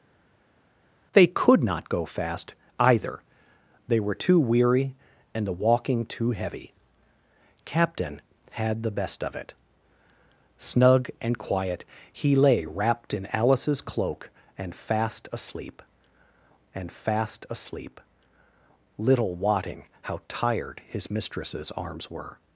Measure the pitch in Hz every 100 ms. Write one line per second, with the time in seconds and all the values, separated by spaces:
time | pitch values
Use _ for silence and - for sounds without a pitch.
0 | _ _ _ _ _ _ _ _ _ _
1 | _ 202 180 - - 185 113 82 - 90
2 | 82 - 82 82 - - _ - 123 117
3 | - - _ _ _ _ _ _ - 113
4 | 104 98 - 180 120 120 123 127 135 131
5 | _ _ _ 113 101 90 107 117 - 120
6 | 113 - 117 101 95 - - _ _ _
7 | _ _ _ _ _ _ - 165 170 -
8 | 82 73 _ _ _ - 110 110 113 101
9 | 92 - 76 - - - _ _ _ _
10 | _ _ _ _ _ _ - 123 127 131
11 | 127 - 117 120 - 95 95 87 - -
12 | - - 143 135 139 110 78 80 107 120
13 | _ 101 95 110 123 131 - 143 - -
14 | 92 76 - _ _ - 95 - - 110
15 | 113 - - 117 - - - - - _
16 | _ _ _ _ _ _ _ 95 90 -
17 | - 107 110 - - 117 - 80 65 -
18 | _ _ _ _ _ _ _ _ _ -
19 | 110 127 104 87 101 101 90 - - _
20 | - 85 _ - 120 110 69 - - 107
21 | - 104 - - 76 - - - 85 82
22 | - 82 76 - _